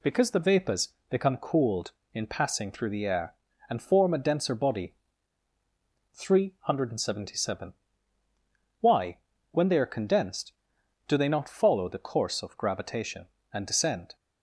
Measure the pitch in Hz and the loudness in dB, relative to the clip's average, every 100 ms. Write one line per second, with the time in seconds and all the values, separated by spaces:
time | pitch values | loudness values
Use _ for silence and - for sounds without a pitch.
0 | - - 240 190 165 196 - 95 - _ | 0 2 2 2 2 2 2 -2 -4 _
1 | _ 131 135 131 - 165 127 92 82 _ | _ 0 0 -2 0 2 2 0 -6 _
2 | _ 110 110 - 147 - 101 - 113 104 | _ -8 -6 -2 -2 -2 -8 -6 -4 -2
3 | 101 90 85 _ _ _ - 120 - 190 | -2 -2 -4 _ _ _ -8 -8 2 4
4 | 190 156 135 147 - 113 139 107 90 _ | 4 2 -2 -2 -2 -2 0 -2 -8 _
5 | _ _ _ _ _ _ _ _ _ _ | _ _ _ _ _ _ _ _ _ _
6 | _ - - 190 196 _ - 139 123 113 | _ -20 2 4 4 _ -4 -2 -2 -4
7 | - 104 98 - - 101 87 - _ _ | -4 -4 -8 -6 -6 -6 -10 -16 _ _
8 | _ _ _ _ _ _ _ _ 233 156 | _ _ _ _ _ _ _ _ 4 4
9 | 90 - _ _ _ - 185 170 127 - | 0 -10 _ _ _ 2 4 4 2 -2
10 | 107 202 131 - - _ _ _ _ _ | 0 2 0 -8 -14 _ _ _ _ _
11 | - 143 143 151 135 - 214 120 90 95 | -2 0 2 0 -4 2 4 4 -2 -6
12 | - 156 95 - - - 107 95 - 117 | -4 -2 -2 -4 -10 -4 -2 -2 -6 -6
13 | 107 92 87 _ _ 104 98 - 160 95 | -6 -10 -16 _ _ -8 -4 -2 -2 -4
14 | 87 - _ _ | -10 -20 _ _